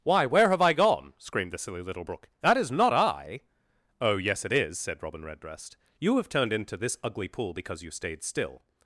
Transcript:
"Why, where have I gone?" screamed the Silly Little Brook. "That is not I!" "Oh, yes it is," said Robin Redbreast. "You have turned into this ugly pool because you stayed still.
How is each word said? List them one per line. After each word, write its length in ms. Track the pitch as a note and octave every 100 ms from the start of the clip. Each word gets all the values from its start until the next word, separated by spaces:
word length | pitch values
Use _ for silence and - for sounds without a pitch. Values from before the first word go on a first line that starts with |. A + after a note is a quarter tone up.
"Why, 220 | - F#3
where 240 | C3+ E3 A3
have 120 | F#3
I 120 | F3
gone?" 400 | D#3 G#3+ G2 C#2 _
screamed 340 | - A2 F2+
the 60 | E2+
Silly 240 | - F2+
Little 220 | F2+ F2+
Brook. 280 | E2+ E2+ - _
"That 160 | E3 B3+
is 140 | D#3
not 220 | C3+ A#3+
I!" 500 | B2+ G#3 C#2+ C#2+ A#2+ _ _ _ _ _ _
"Oh, 180 | A#2 G2
yes 280 | F#2+ F#2+
it 80 | G2
is," 240 | C3+ E2 E2+
said 240 | - D#2+
Robin 240 | D#2+ D#2+
Redbreast. 500 | D#2 D2+ D#2+ - - - _ _
"You 180 | F3+ C4
have 120 | -
turned 240 | D3 A#2+
into 240 | G#2+ G#2 F#2
this 220 | A#2+ -
ugly 240 | A#2+ G#2 F#2
pool 280 | - G#2
because 260 | F2 - E2+
you 80 | E2
stayed 340 | - F2 D#2+
still. 380 | - - E2+ B1+ _ _